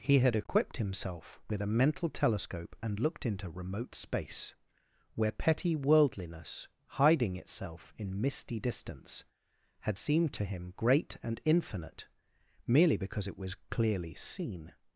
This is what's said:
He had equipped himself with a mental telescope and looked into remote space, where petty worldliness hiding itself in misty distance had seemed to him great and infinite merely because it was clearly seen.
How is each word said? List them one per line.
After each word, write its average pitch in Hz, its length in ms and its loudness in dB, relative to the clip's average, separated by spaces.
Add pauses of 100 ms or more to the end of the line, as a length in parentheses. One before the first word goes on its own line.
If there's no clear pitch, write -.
He 139 180 4
had 123 160 4
equipped - 420 0
himself 95 680 -4
with 104 140 -2
a 101 60 0
mental 131 420 2
telescope 101 720 -2
and 104 180 -4
looked 143 260 -2
into 98 240 -2
remote 92 440 -6
space, - 600 -2 (580)
where 110 180 2
petty 160 440 0
worldliness 135 920 2 (280)
hiding 135 400 4
itself - 640 -6
in 98 220 -4
misty 120 400 0
distance - 640 -4 (580)
had 101 160 -2
seemed 151 400 2
to 104 100 -2
him 90 320 -4
great 123 460 2
and 113 220 -4
infinite 156 640 0 (600)
merely 139 280 6
because 95 300 -2
it 98 100 -6
was 92 200 -6 (140)
clearly 98 420 0
seen. 90 600 -4 (220)